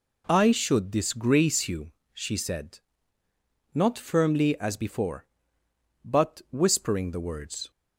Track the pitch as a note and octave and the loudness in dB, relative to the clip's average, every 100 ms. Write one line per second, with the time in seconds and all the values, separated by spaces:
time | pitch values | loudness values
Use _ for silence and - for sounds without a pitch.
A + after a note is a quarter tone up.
0 | _ _ - F3+ A3 A#3 - B2 F#2+ G#2+ | _ _ 0 4 6 4 2 0 2 -2
1 | - A#2+ A#2 D3 D#3+ - - E2 D2+ _ | -2 -2 4 4 4 0 -4 -6 -10 _
2 | _ - - G#2 - E2+ D2+ - _ _ | _ -14 -6 -6 -4 -6 -8 -20 _ _
3 | _ _ _ _ _ _ _ C#3+ G#3 A#3 | _ _ _ _ _ _ _ 0 0 -2
4 | - E3 D#3+ D3+ D3 - G#2+ G#2 G#2+ - | -2 0 2 2 0 0 -6 -4 -6 -4
5 | F#2+ C#2+ _ _ _ _ _ _ _ _ | -6 -6 _ _ _ _ _ _ _ _
6 | - C#3+ D#3 - - B2+ F3+ - - G2 | -2 0 0 -6 -12 0 0 0 -2 -2
7 | F2+ F2 F2 D#2 D2 - - _ _ | -2 -6 -8 -10 -12 -14 -14 _ _